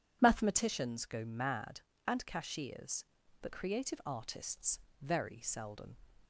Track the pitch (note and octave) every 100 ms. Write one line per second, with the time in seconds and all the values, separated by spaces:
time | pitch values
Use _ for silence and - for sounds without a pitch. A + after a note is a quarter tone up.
0 | _ _ A#3+ A3 G#3+ - A3+ - B2 A#2
1 | - A#2 A2+ A2+ C3+ A#2 - - _ _
2 | - B3 - F3 - - C3 - - -
3 | - _ - - - - F#3+ G#3+ C4+ D#4
4 | - B2 - - - - - - - -
5 | C#3 E3 G2+ A2 - - G#2+ G#2 F#2+ A2
6 | - -